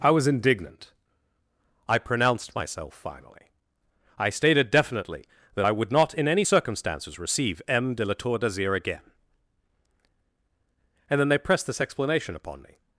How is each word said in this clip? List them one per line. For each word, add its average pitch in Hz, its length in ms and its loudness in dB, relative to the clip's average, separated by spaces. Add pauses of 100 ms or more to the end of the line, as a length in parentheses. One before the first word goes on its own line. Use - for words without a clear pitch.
I 143 80 6
was 151 180 4
indignant. 123 640 0 (920)
I 117 120 2
pronounced 120 560 0
myself 78 400 -8
finally. - 560 -16 (680)
I 104 120 0
stated 143 420 2
definitely 107 540 0 (300)
that 101 120 2
I 104 80 4
would 107 180 -2
not 147 240 4
in 147 140 0
any 190 160 2
circumstances 95 760 -2
receive 87 500 -2
M. 127 260 0
de 113 100 -4
La 101 100 -2
Tour 120 240 -4
d'Azyr 98 380 -2
again! 90 260 -6 (2000)
And 143 100 0
then 143 100 2
they 143 80 4
pressed - 280 0
this - 140 -8
explanation 139 560 -4
upon 69 280 -14
me. - 160 -20 (200)